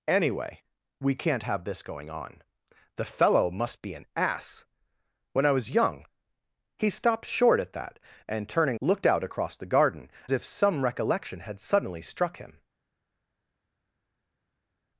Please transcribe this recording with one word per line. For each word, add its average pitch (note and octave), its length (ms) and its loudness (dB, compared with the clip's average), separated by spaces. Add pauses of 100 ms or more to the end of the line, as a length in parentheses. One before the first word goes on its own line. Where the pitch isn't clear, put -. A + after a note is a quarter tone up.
Anyway, A#2+ 560 0 (380)
we C3+ 120 2
can't C3 300 0
have G2 220 -2
this G2 160 -6
going D2+ 280 -10
on. D#2 320 -10 (540)
The A2 80 -2
fellow B2+ 480 4
must A2 300 -4
be F#2+ 140 -8
an D2 100 -16 (100)
ass! C#3 480 -4 (720)
When C#3 100 2
I D3 80 4
was B2 200 0
young" A#2+ 340 0 (720)
He G#3+ 120 2
stopped A3+ 360 0
short G#3 340 4
at F2+ 140 -6
that, - 260 -10 (260)
and G#2+ 220 -4
turning C#3+ 320 0
looked D#3+ 260 0
out F#2+ 160 4
across F#2 340 -4
the F2+ 140 -12
garden G#2+ 400 2 (220)
if C3 120 0
some F3+ 400 2
recollection A#2+ 580 -2
had G#2 180 -10
suddenly G#2 420 0
struck F3 360 -4
him. - 260 -18 (2250)